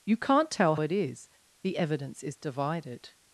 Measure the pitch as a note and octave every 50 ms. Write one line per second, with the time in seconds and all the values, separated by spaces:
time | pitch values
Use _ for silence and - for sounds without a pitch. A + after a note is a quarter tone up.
0 | _ - A3 - - - C4+ C#4+ D#4 D#4 - - G3 D#3+ D#3 D3+ D#3 D3 F3 G#3
1 | F3+ C3 A#2+ - - _ _ _ _ _ _ _ - F#3+ F3 D3+ F3+ D3 D#3 C#3
2 | C#3 C3+ - - - D3 C#3+ _ - D#3 B2 C#3 C#3 C#3+ E3 E3+ D#3 B2+ A#2+ A2
3 | - - _ _ _ _